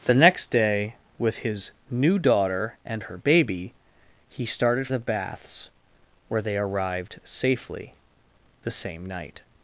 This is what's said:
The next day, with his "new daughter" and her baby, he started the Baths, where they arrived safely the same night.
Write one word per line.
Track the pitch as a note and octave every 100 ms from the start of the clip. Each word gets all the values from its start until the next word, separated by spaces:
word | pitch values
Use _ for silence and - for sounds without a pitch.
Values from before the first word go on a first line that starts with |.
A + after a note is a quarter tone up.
The | -
next | B2 E3 F#3 -
day, | A#2+ A2 G#2 G#2 - _ -
with | A2+ -
his | A#2 G#2 - _ _
"new | A#2+ C#3+ G3
daughter" | C#3 G#2+ F#2+ F#2 A2 - -
and | A2
her | - F2+
baby, | C#3 E3+ B2 F#2 - _ _ _ _ _ _
he | -
started | A#2 - A#2+ B2 C3
the | C3
Baths, | A#2 G#2+ F#2 E2 - - - _ _ _ _ _ _
where | A2
they | G#2+ G2+
arrived | G2+ G2 F#2+ F2+ F#2 -
safely | - - C3 B2+ - - - _ _ _ _ _ _ _
the | A#2
same | - G2 E2 F#2
night. | F#2 D2+ - _ _